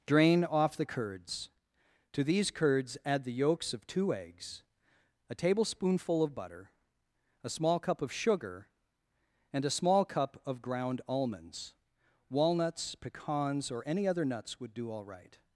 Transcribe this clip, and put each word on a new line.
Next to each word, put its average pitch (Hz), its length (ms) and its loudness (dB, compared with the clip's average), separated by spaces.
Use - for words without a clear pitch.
Drain 165 380 8
off 156 320 2
the 156 100 0
curds. 95 640 -6
To 143 100 0
these 185 280 2
curds 135 540 2
add 143 180 0
the 123 80 -6
yolks 139 420 0
of 117 140 -10
two 185 260 0
eggs, 87 500 -10
a 123 60 -8
tablespoonful 185 880 2
of 147 120 -2
butter, 92 360 -10
a 123 60 -8
small 160 300 0
cup - 220 -2
of 139 100 -4
sugar, 107 560 -2
and 139 100 0
a 143 60 0
small 185 340 4
cup - 420 -2
of 127 160 -6
ground 127 460 -4
almonds. 117 680 -4
Walnuts, 165 680 0
pecans, 143 760 -4
or 120 140 -6
any 185 220 0
other 175 180 0
nuts 123 340 -4
would 117 140 -12
do 117 180 -6
all 110 120 -8
right. 95 340 -16